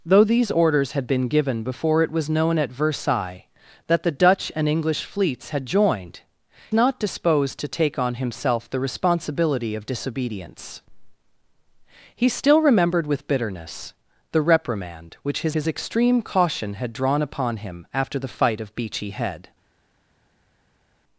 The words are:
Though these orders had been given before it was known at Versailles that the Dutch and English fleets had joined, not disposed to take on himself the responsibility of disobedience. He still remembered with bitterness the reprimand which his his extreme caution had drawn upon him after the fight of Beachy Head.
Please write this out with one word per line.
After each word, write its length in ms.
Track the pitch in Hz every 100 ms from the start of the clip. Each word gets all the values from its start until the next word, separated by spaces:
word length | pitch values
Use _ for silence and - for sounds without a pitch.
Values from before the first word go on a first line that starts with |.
Though 200 | 165 196
these 260 | 214 233 233
orders 440 | 165 165 147 139
had 120 | 143
been 220 | 127 131 123
given 360 | 151 139 113
before 380 | 113 131 160 156
it 80 | 160
was 200 | 160 151
known 280 | 156 160 165
at 140 | 131
Versailles 760 | 123 156 147 - 117 90 92 _ _ - -
that 160 | - 170
the 80 | 175
Dutch 420 | 139 180 190 -
and 120 | - 151
English 380 | 156 156 151
fleets 460 | - 202 190 123 -
had 160 | 147 127
joined, 540 | 190 208 104 90 - _ _ _ _ -
not 280 | 220 254 -
disposed 580 | 202 - 175 151 139 -
to 80 | 143
take 320 | - 151 139
on 160 | 123
himself 560 | 120 127 - 139 120 -
the 80 | 131
responsibility 960 | 131 - 180 170 - 143 165 131 113
of 120 | 107 104
disobedience. 960 | 123 131 120 123 101 87 - - - _ - - - _ _ _ _ _ _ _ - -
He 140 | _ 247
still 320 | - 277 311
remembered 460 | 311 214 175 170 147
with 200 | 143 -
bitterness 680 | 135 110 90 82 - - _ _ _ _
the 100 | 156
reprimand 760 | 151 160 - 104 90 82 82 -
which 180 | 139 143
his 160 | 160
his 160 | 151 151
extreme 560 | - - 226 240 247
caution 520 | - 190 175 - 104 101
had 160 | 123
drawn 300 | 117 131 147
upon 360 | 151 - 123 113
him 280 | 101 87 82
after 240 | 135 135 139
the 160 | 123
fight 260 | - 127 107
of 140 | 107
Beachy 380 | - 113 - 104
Head. 380 | 98 110 82 - _ _ _ _ _ _ _ _ _ _ _ _ _ _ _ _